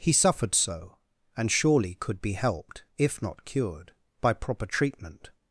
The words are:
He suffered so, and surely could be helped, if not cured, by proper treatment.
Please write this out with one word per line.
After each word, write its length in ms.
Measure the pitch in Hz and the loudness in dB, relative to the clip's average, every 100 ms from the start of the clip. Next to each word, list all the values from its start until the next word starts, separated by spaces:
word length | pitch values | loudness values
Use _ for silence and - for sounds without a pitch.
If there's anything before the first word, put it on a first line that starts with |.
He 120 | - | 4
suffered 420 | 151 196 - 107 | 4 4 2 0
so, 420 | - - 82 92 _ _ _ _ - | 0 0 -6 -12 _ _ _ _ -4
and 140 | 113 | 0
surely 420 | - 156 147 92 | 2 4 4 2
could 300 | 92 - 98 | -6 -8 -4
be 100 | 107 | -4
helped, 520 | 98 127 82 - - _ - | -2 -2 -2 -10 -20 _ -2
if 200 | 143 - | -2 0
not 260 | 101 - | -8 -8
cured, 480 | - 135 110 78 90 _ _ _ | -6 -4 -4 -6 -18 _ _ _
by 120 | 120 | 0
proper 340 | 110 - 123 101 | 0 -4 -6 -6
treatment. 640 | - 143 - 85 76 - _ _ | -2 -2 -2 -16 -16 -20 _ _